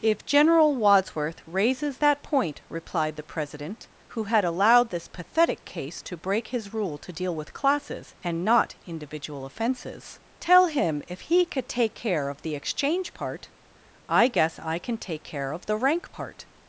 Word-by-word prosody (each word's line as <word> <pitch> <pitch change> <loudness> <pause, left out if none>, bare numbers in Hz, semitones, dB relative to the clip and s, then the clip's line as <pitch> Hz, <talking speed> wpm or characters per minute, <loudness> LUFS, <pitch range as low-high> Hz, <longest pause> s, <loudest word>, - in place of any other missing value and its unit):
"If 215 -2 +1
General 305 0 +6
Wadsworth 190 - +2
raises 255 - 0
that 290 -1 +3
point," 255 - -1
replied 160 -2 -3
the 150 0 -10
President, 150 +5 -7 0.2
who 225 - -5
had 215 0 +2
allowed 215 +8 +5
this 170 -3 -6
pathetic 320 - 0
case - - -8
to 180 - -8
break 195 +7 -2
his 225 -5 -5
rule 200 -9 -3
to 180 - -12
deal 180 +1 -3
with 155 -1 -8
classes 285 +1 -1
and 170 0 -2
not 230 +2 +3
individual 150 -4 -8
offenses, 230 - -5 0.2
"tell 365 +1 +7
him 165 - -1
if 180 +1 -9
he 350 +2 +3
could 265 -6 -4
take 235 -4 0
care 165 -11 -1
of 140 0 -10
the 160 - -4
exchange 295 - -2
part, - - -7 0.6
I 235 - +5
guess 165 -10 +1
I 160 0 -3
can 225 +6 -5
take 160 -4 -7
care 140 -2 -5
of 165 +5 -8
the 215 0 0
rank 285 - 0
part!" - - -11
200 Hz, 175 wpm, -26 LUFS, 160-260 Hz, 0.6 s, tell